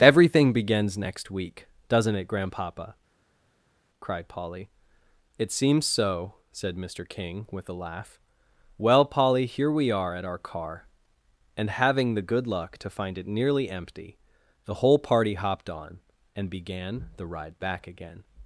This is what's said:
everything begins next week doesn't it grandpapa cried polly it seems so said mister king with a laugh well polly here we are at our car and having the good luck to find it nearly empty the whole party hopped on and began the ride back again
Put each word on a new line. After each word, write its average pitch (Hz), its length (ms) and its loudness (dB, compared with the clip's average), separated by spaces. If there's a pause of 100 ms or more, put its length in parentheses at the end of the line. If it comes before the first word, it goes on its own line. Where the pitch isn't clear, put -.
everything 147 500 8
begins 104 460 0
next 95 320 -8
week 95 380 -8 (200)
doesn't 110 280 4
it 92 120 -6
grandpapa 95 680 -6 (1040)
cried 87 260 -6
polly 90 440 -12 (680)
it - 160 -4
seems 147 320 4
so 95 520 -2 (140)
said 90 280 -6
mister 90 260 -10
king 95 460 -10
with 95 180 -10
a 90 60 -10
laugh 85 440 -12 (580)
well 123 280 6
polly 131 420 2
here 139 220 0
we 151 220 2
are 92 240 -2
at 90 80 -8
our 90 140 -6
car 82 500 -10 (680)
and 104 140 -2
having 127 440 2
the 104 60 0
good 117 260 -2
luck 87 300 -6
to - 120 -10
find 95 280 -6
it 92 100 -10
nearly 127 420 0
empty 87 480 -12 (460)
the 101 120 -6
whole 139 220 6
party 113 360 2
hopped 95 360 -4
on 80 300 -12 (380)
and 98 120 -4
began 92 680 -10
the 92 100 -10
ride 80 320 -12
back 92 260 -6
again 90 380 -16 (220)